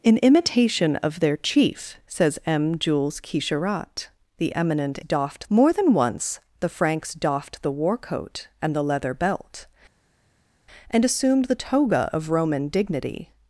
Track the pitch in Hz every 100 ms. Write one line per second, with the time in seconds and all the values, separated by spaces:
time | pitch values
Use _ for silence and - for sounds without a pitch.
0 | 233 220 254 311 339 247 233 - 165 143
1 | 156 156 156 151 - 294 226 - - -
2 | _ - 160 - - 151 156 165 - 147
3 | 143 - - - - 147 185 196 - -
4 | - _ _ _ 165 - 170 151 143 139
5 | - 156 139 - - 208 285 349 370 185
6 | 120 110 - - _ _ 170 - 160 160
7 | - 160 160 139 - - 151 139 160 220
8 | - 131 - - - _ 156 147 147 143
9 | 131 135 180 185 - - - _ _ _
10 | _ _ _ _ _ _ _ - - 233
11 | 247 - 262 269 254 - - 269 269 147
12 | - 156 156 160 165 143 147 185 202 147
13 | - - 170 _